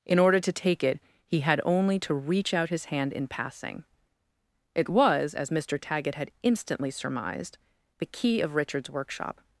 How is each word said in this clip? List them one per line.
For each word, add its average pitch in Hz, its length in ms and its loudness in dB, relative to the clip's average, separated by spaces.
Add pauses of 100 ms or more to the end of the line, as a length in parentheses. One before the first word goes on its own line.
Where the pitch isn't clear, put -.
In 180 120 4
order 185 220 8
to 185 120 0
take 180 320 0
it 135 160 0 (260)
he 165 160 0
had 147 220 2
only 190 360 2
to - 140 -4
reach 156 400 0
out 165 160 0
his 170 160 -4
hand 139 280 -2
in 139 140 -4
passing. - 580 -8 (880)
It 165 160 0
was, 165 440 4
as 139 180 -4
Mister 151 260 -2
Taggett 147 380 -4
had 147 160 -8 (120)
instantly 214 480 0
surmised, 113 680 -6 (420)
the - 80 -6
key 233 340 0
of 151 140 -2
Richard's 143 340 -2
workshop. - 520 -8 (180)